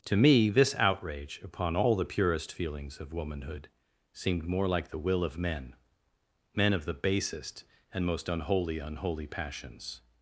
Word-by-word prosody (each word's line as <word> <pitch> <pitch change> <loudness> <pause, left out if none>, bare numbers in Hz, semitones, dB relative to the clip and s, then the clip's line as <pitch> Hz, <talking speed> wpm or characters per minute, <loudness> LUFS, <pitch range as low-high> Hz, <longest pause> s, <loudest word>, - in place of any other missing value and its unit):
To 100 - +1
me, 120 -3 +8
this 135 +6 +6
outrage 75 - 0
upon 85 -1 -3
all 110 +4 +4
the 90 -3 -2
purest 85 -5 0
feelings 75 -4 -7
of - - -12
womanhood 75 -4 -8 0.5
seemed 85 -4 -2
more 90 +3 0
like 90 -3 -1
the - - -8
will 90 -1 +2
of 80 - -7
men, 75 -8 -4 0.8
men 105 0 +4
of 85 -7 -2
the - - -3
basest 95 0 -2 0.3
and 95 -2 -1
most 85 0 -2
unholy 85 0 -1
unholy 80 +1 -5
passions. - - -8
85 Hz, 160 wpm, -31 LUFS, 75-95 Hz, 0.8 s, me